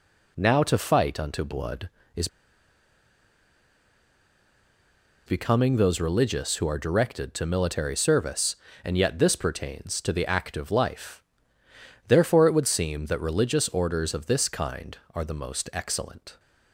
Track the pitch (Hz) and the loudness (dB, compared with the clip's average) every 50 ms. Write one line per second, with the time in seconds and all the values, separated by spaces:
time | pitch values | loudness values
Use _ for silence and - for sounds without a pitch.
0 | _ _ _ _ _ _ _ - 90 110 127 143 151 - - 113 - - 156 131 | _ _ _ _ _ _ _ 2 4 4 6 6 4 4 2 0 2 2 4 4
1 | 85 71 - - 78 76 - - 78 71 69 67 67 60 62 - - - _ _ | 4 2 0 -4 -6 -6 -4 -6 -6 -4 -4 -6 -6 -6 -8 -8 -10 -14 _ _
2 | _ _ _ - 85 - _ _ _ _ _ _ _ _ _ _ _ _ _ _ | _ _ _ -6 -6 -6 _ _ _ _ _ _ _ _ _ _ _ _ _ _
3 | _ _ _ _ _ _ _ _ _ _ _ _ _ _ _ _ _ _ _ _ | _ _ _ _ _ _ _ _ _ _ _ _ _ _ _ _ _ _ _ _
4 | _ _ _ _ _ _ _ _ _ _ _ _ _ _ _ _ _ _ _ _ | _ _ _ _ _ _ _ _ _ _ _ _ _ _ _ _ _ _ _ _
5 | _ _ _ _ _ - 98 - - - 117 120 127 127 131 110 101 92 85 - | _ _ _ _ _ -4 -4 -2 2 2 4 4 4 4 4 4 4 4 4 2
6 | 85 80 87 107 135 113 - 69 - - - - 85 78 76 71 - 82 85 107 | 0 0 2 2 2 0 0 -4 -4 -4 -4 -2 -2 -2 -2 -4 -4 0 0 0
7 | - - - - 69 67 _ - 85 80 87 92 90 87 - - 76 71 69 - | 0 0 -4 -10 -10 -8 _ -6 -4 -2 0 0 0 0 -2 -4 -4 -4 -4 -2
8 | - 160 156 139 80 67 - - - - - _ _ - - - - 87 90 90 | 2 2 2 2 2 -2 -4 -4 -4 -4 -6 _ _ -20 -20 -12 -6 -2 2 2
9 | 92 82 69 85 147 180 - - - 87 - - - 69 67 - - - - - | 2 2 2 2 2 2 2 0 -2 -4 -4 -4 -8 -10 -10 -12 -10 -8 -8 -4
10 | - - 85 90 82 - 92 92 - - - 78 73 - 98 120 123 82 76 - | -4 -2 -2 -2 -2 0 -2 -2 -2 -4 -10 -10 -6 0 0 0 0 0 -4 -10
11 | - - - - _ _ _ _ _ _ _ _ _ _ - - - - - _ | -16 -18 -18 -20 _ _ _ _ _ _ _ _ _ _ -20 -20 -20 -20 -20 _
12 | _ - 117 160 165 - - 165 160 165 160 156 139 - - - 85 78 76 76 | _ 4 6 6 6 6 6 6 6 6 4 2 2 2 0 0 -2 -2 -2 -6
13 | 78 78 90 69 - 80 80 95 123 123 151 151 - - - 90 87 85 85 80 | -2 -2 -2 -2 -2 -2 2 2 2 2 2 0 0 0 0 0 0 0 0 -2
14 | 82 - - 78 78 - 123 139 - - - - 82 65 64 - - 82 - - | -2 -2 -4 -6 -2 0 0 0 0 -2 -2 -4 -4 -4 -6 -10 -12 -14 -16 -18
15 | _ _ - 85 80 76 78 73 67 62 65 - - - - - - - - - | _ _ -6 -6 -6 -4 -6 -8 -8 -8 -8 -8 -8 -6 -8 -8 -6 -4 -6 -6
16 | - - - - _ - - _ _ _ _ _ _ _ | -6 -8 -14 -20 _ -20 -20 _ _ _ _ _ _ _